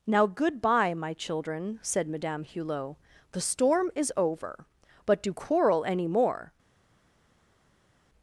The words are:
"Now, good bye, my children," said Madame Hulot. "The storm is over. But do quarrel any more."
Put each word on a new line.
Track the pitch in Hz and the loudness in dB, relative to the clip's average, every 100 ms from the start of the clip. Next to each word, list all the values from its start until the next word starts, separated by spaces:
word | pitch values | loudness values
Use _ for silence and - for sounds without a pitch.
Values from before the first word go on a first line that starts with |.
| - | 2
"Now, | 208 | 4
good | 214 185 320 269 | 4 2 -2 0
bye, | 220 233 190 | 2 4 2
my | 170 160 | 0 -6
children," | 160 - 156 156 160 190 220 | -8 -4 -4 -4 -6 -8 -8
said | - 202 156 | -2 -2 -2
Madame | 160 160 151 | -4 -6 -6
Hulot. | 156 175 156 147 135 151 _ - _ | -8 -8 -6 -6 -6 -12 _ -20 _
"The | 180 | -6
storm | - - 254 330 370 | -4 2 2 4 0
is | - 285 - | -2 -2 0
over. | 170 160 87 - - _ _ - - | 0 -2 -10 -12 -20 _ _ -8 0
But | 202 | 0
do | 202 | 0
quarrel | 175 - 320 262 165 | -6 0 4 4 4
any | - 185 170 | 2 -2 0
more." | 196 233 - - _ _ _ _ _ _ _ _ _ _ _ _ _ _ _ _ _ | 2 0 -2 -12 _ _ _ _ _ _ _ _ _ _ _ _ _ _ _ _ _